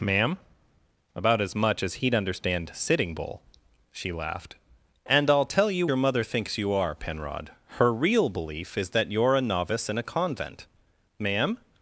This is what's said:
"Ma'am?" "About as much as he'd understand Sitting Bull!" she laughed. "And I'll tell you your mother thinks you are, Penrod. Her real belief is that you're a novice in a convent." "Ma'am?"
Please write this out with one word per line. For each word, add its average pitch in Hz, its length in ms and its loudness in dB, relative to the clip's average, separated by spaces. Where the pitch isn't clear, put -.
"Ma'am?" 104 380 2
"About 107 280 2
as 98 120 -2
much 107 300 0
as - 180 -6
he'd 127 140 0
understand 90 580 -2
Sitting 120 400 -2
Bull!" - 300 -8
she 90 220 -6
laughed. 82 420 -8
"And 143 260 4
I'll 143 140 6
tell 202 260 2
you 180 160 0
your 139 100 2
mother 131 280 2
thinks - 340 -4
you 101 140 0
are, 90 240 0
Penrod. 78 560 -6
Her 120 180 6
real 175 340 2
belief 82 480 -6
is 98 140 -2
that 110 220 0
you're 120 240 4
a 135 60 2
novice 101 460 -2
in 107 80 -2
a 117 80 -2
convent." 156 640 -4
"Ma'am?" 104 400 0